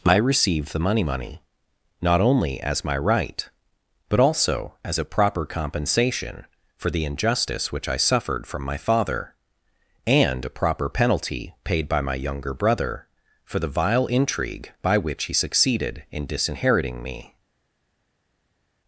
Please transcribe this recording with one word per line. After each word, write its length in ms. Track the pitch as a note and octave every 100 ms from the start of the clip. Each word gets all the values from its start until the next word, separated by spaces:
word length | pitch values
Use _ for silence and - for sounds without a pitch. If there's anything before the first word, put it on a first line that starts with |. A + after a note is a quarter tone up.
I 120 | F2
receive 540 | F#2+ B2 C3+ - D#2+ C#2+
the 100 | E2
money 240 | F2 D#3
money, 400 | D#2 C2 A1+ D2+ _ _ _ _ _ _
not 200 | F2 F2
only 380 | G#2+ C3+ D#2 B1+
as 240 | - C#2+
my 140 | D#2 C#2
right, 500 | D#2+ A2+ D2 - - _ _ _ _ _ _
but 100 | G#2
also 540 | C3+ D#3+ - B1+ G#1 _
as 120 | - E2+
a 80 |
proper 400 | D2+ - G2+ E2+
compensation 1000 | D2+ E2+ D2+ D#2+ D2 - B2+ - A#1 G1+ - _ _ _
for 120 | F2+
the 140 | D#2+
injustice 720 | D2+ C#2+ A2 B2 - A#1 -
which 160 | C#2+ -
I 80 | C2+
suffered 500 | - B2 - B1 -
from 160 | D2
my 140 | C#2 C#2+
father, 580 | - A2+ E2 A#1 - _ _ _ _ _ _ _ -
and 380 | C#3+ F2+ B1+
a 100 | -
proper 340 | - E2+ D#2+ C#2+
penalty 640 | - A#2+ F2+ - C2 G#1+ _
paid 240 | - E2+ D2
by 120 | D2+
my 140 | C#2
younger 400 | C2 C2+ C#2 C2+
brother 520 | C2+ G#2+ A#2 C2 G#1+ _ _ _ _
for 140 | _ F#2
the 80 | D#2
vile 400 | C#2 F2 A#2+ C3
intrigue 640 | B2 C3+ - A#1+ G#1 - _
by 140 | F2+ G#2
which 260 | D#2 C#2
he 80 | -
succeeded 720 | D#2 D#2 - C3+ A2+ C2+ - -
in 140 | D2 C#2+
disinheriting 760 | C#2 - D2 C3 G#2 C2+ B1
me. 320 | B1 A#1 - _ _ _ _ _ _ _ _ _ _ _ _ _ _ _